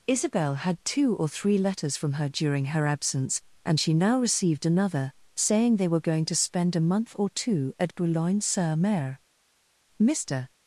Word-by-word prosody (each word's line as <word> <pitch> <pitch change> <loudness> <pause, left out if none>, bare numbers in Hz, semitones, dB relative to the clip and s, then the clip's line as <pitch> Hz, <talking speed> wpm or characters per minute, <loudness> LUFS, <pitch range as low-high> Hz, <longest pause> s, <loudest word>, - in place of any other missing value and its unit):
Isabel 245 - 0
had 175 +5 -3
two 275 -7 +1
or 160 - -1
three 205 +7 0
letters 190 -7 -1
from 155 -2 -3
her 145 0 -2
during 140 -1 -1
her 150 +1 -1
absence, 145 -2 -1 0.2
and 165 -3 +1
she 160 - +2
now 195 +11 +3
received 190 - +1
another, 165 -6 0 0.2
saying 225 +1 +4
they 185 -4 0
were 165 -1 +2
going 160 0 -1
to 170 - -2
spend 175 +2 +1
a 170 - +1
month 195 +8 0
or 205 -1 +1
two 165 - -2
at 180 -2 -3
Boulogne 170 +3 0
sur 175 -7 +1
Mer. 160 -7 -1 0.8
Mister. 155 - 0
170 Hz, 175 wpm, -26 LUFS, 150-200 Hz, 0.8 s, saying